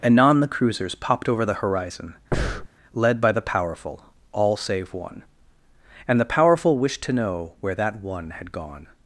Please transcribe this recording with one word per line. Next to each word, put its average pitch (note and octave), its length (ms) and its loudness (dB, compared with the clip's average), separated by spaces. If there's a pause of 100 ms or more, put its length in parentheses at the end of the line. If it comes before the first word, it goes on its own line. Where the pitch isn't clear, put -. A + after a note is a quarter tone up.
Anon B2+ 360 8
the C#3+ 80 0
cruisers G#2+ 480 -2
popped - 340 -2
over A2+ 160 0
the G#2 160 -2
horizon, F#2 540 -6 (760)
led A#2 280 2
by A2+ 120 4
the G#2+ 100 0
Powerful, E2 600 -4 (300)
all G#2 240 2
save F#2+ 380 -6
one, F2 320 -12 (800)
and A#2+ 140 2
the A2+ 100 0
Powerful D#3+ 480 4
wished C3+ 240 -2
to C3+ 100 -4
know F#2 460 -4
where F#2+ 160 -4
that G#2+ 260 -4
one F2+ 300 -8
had - 220 -14
gone. D2+ 340 -14 (180)